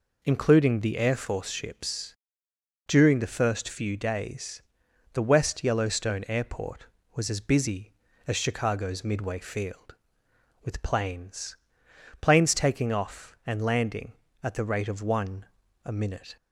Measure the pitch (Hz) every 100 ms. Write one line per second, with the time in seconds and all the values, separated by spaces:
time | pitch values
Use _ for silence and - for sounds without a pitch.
0 | _ _ - 131 - 156 139 113 107 -
1 | 120 131 - 98 - - - - - -
2 | - _ _ _ _ _ _ _ - 147
3 | 151 131 110 - 120 110 - - 110 101
4 | 110 107 110 131 - - _ _ _ _
5 | _ - 113 151 - - 127 113 110 -
6 | 113 98 98 113 120 - - - - _
7 | _ - 104 104 - 139 123 95 104 _
8 | _ _ - 110 - - 113 104 95 92
9 | 110 104 95 92 - 107 95 - - -
10 | _ _ _ _ _ _ - - - 120
11 | 98 87 92 - - - _ _ _ -
12 | - - - 160 165 - 143 127 120 110
13 | 95 - - - - 110 110 117 113 101
14 | - - _ _ 127 - 107 104 101 101
15 | 107 110 95 95 - _ _ _ - 104
16 | 104 92 - - _